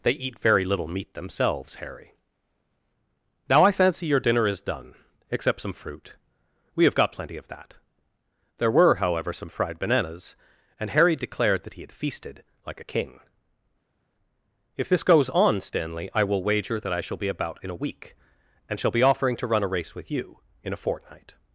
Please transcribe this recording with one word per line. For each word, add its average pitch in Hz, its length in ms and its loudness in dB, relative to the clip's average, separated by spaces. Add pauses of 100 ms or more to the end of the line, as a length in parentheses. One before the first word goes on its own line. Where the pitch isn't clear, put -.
"They 123 80 2
eat 131 280 -8
very 101 260 4
little 92 220 0
meat 92 260 -6
themselves, 85 640 -4
Harry. - 380 -14 (1400)
Now 143 140 8
I 196 80 6
fancy 185 360 2
your 143 120 4
dinner 117 280 4
is 101 140 -2
done, 69 340 -8 (340)
except - 320 -2
some 98 120 -6
fruit. - 420 -14 (600)
We 165 100 4
have 139 100 2
got 113 180 2
plenty 90 260 -10
of - 100 -16
that." - 280 -18 (800)
There 113 140 2
were, 147 240 6
however, 85 360 -2
some 85 180 -10
fried 85 300 -4
bananas, 92 560 -4 (440)
and 104 100 -6
Harry 160 240 4
declared 113 500 -2
that 92 100 -14
he 87 80 -14
had 73 100 -16
feasted - 520 -10 (220)
like 80 140 -12
a - 120 -18
king. 71 300 -4 (1600)
"If 131 120 -4
this 180 160 2
goes 156 260 6
on, 165 300 2
Stanley, 85 540 -6
I 107 100 2
will 98 200 0
wager 107 360 0
that 90 140 -4
I 87 80 -2
shall 95 160 -8
be 101 100 -4
about 85 340 -4
in 92 80 -8
a 90 120 -8
week; - 340 -10 (520)
and 107 120 -6
shall 113 120 0
be 117 100 2
offering 131 360 2
to - 80 -6
run 110 180 2
a 95 40 -2
race 90 260 -4
with 87 160 -14
you, 143 300 -6 (240)
in 98 100 -6
a - 80 -10
fortnight." - 540 -8 (180)